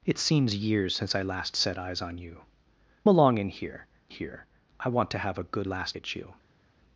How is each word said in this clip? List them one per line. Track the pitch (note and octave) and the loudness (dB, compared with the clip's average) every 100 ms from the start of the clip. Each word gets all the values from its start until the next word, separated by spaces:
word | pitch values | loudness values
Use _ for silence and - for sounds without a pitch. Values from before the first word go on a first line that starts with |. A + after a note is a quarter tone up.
It | - - | 0 0
seems | - D#3 B2 | 2 4 4
years | G2+ G#2+ G#2+ F#2 | 2 2 2 2
since | - G2+ | -2 -2
I | G2 | -2
last | F#2+ F#2 - | -2 -4 -4
set | - G2+ F#2 | -2 -2 -2
eyes | F2+ F2+ | -6 -6
on | F2 F2 | -6 -8
you. | F2 E2+ - _ _ _ _ _ G#3+ | -12 -16 -20 _ _ _ _ _ 6
Along | F3+ C#3 A2+ | 8 8 6
in | G2 | -2
here | - D#2+ - - _ _ | -6 -10 -10 -20 _ _
here; | - D2+ - - _ _ _ | -10 -10 -10 -20 _ _ _
I | B2+ | -2
want | A#2+ G#2+ | 0 0
to | G2+ | -2
have | G2 F#2+ | -4 -4
a | |
good | F2+ G#2+ | -6 -4
last | F#2+ F#2 F2+ | -4 -4 -6
at | - - | -8 -10
you. | - - - _ _ _ _ _ | -10 -12 -20 _ _ _ _ _